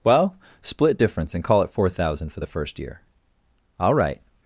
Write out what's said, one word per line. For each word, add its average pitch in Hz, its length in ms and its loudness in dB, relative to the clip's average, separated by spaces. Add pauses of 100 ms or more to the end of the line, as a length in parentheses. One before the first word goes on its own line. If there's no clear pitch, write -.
"Well, 160 340 2 (240)
split - 380 0
difference 85 380 -2
and 87 80 -4
call 104 180 4
it 87 100 -4
four 95 180 0
thousand 80 400 -4
for - 120 -12
the - 80 -8
first - 320 -8
year." 64 220 -14 (800)
"All 98 160 2
right." 78 260 -2 (240)